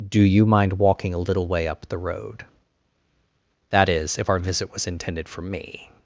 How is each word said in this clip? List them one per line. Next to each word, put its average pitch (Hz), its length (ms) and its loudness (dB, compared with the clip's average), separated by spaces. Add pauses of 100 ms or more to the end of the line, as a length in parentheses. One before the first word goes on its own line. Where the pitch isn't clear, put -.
Do 104 120 4
you 101 240 6
mind 101 280 4
walking 95 400 2
a 85 60 -2
little 92 280 -2
way 85 200 -2
up 76 200 -8
the - 100 -8
road? 87 480 -10 (1200)
That 98 180 4
is, 80 300 -2
if - 120 -2
our 95 100 2
visit 92 340 -4
was - 140 -8
intended 87 420 -8
for - 120 -14
me." - 500 -12 (140)